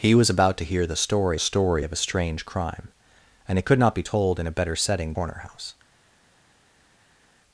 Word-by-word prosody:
He 110 0 +6
was 120 -1 +7
about 95 0 +3
to 85 - -5
hear 90 -1 -1
the 80 - -6
story 95 -4 +1
story 90 -4 +1
of - - -7
a - - -8
strange 85 -4 -2
crime, - - -7 0.6
and 95 - -1
it 95 - -1
could 140 -2 +5
not 110 -3 +4
be 90 - -3
told 95 -2 -1
in 85 - -5
a - - -5
better 85 0 -3
setting 80 -2 -1
Corner - - -6
House. - - -13
90 Hz, 190 wpm, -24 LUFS, 85-100 Hz, 0.6 s, was